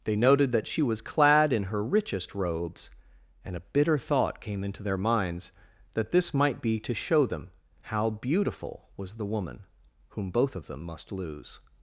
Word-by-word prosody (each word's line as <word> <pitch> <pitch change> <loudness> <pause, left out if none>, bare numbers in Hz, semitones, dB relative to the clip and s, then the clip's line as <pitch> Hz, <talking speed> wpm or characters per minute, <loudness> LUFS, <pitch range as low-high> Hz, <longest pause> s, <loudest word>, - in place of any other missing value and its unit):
They 110 - -1
noted 135 +4 +5
that 115 -3 +1
she - - -1
was 115 -6 0
clad 150 0 +5
in 100 -3 +1
her 105 +1 -2
richest 200 - -1
robes, 85 -3 -4 0.6
and 90 - -7
a 85 - -5
bitter 145 - +2
thought 130 - 0
came 100 -2 -5
into 100 +1 -7
their 95 -2 -1
minds 95 -4 -1 0.4
that 110 -1 -2
this 175 -2 +4
might 140 -2 +2
be 110 -1 0
to 120 - -4
show 150 +6 +3
them - - -7 0.3
how 110 +1 -1
beautiful 130 - -3
was 95 0 -9
the 110 -1 -6
woman 105 -3 -5 0.5
whom 95 -3 -6
both 130 +6 +1
of 90 -7 -9
them 70 +5 -10
must 85 -1 -9
lose. 85 -6 -8
110 Hz, 185 wpm, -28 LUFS, 95-140 Hz, 0.6 s, noted